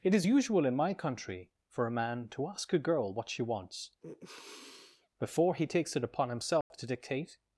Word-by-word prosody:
It 190 Hz, +1 st, +5 dB
is 195 Hz, -4 st, +4 dB
usual 225 Hz, -, +5 dB
in 130 Hz, 0 st, +2 dB
my 160 Hz, +6 st, +3 dB
country 105 Hz, -, -6 dB, 0.2 s
for 120 Hz, +5 st, -1 dB
a 115 Hz, -, -2 dB
man 120 Hz, 0 st, -2 dB
to 140 Hz, +5 st, -4 dB
ask 200 Hz, -, -6 dB
a 180 Hz, -, +6 dB
girl 150 Hz, -, +1 dB
what 115 Hz, +1 st, -6 dB
she -, -, -2 dB
wants, 110 Hz, -6 st, -5 dB, 1.3 s
before 170 Hz, +3 st, +3 dB
he 160 Hz, -3 st, -1 dB
takes 170 Hz, 0 st, 0 dB
it -, -, +1 dB
upon 140 Hz, -2 st, -1 dB
himself 120 Hz, +7 st, 0 dB
to 120 Hz, -, -9 dB
dictate!' 130 Hz, +5 st, -5 dB
135 Hz, 190 wpm, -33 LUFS, 120-170 Hz, 1.3 s, a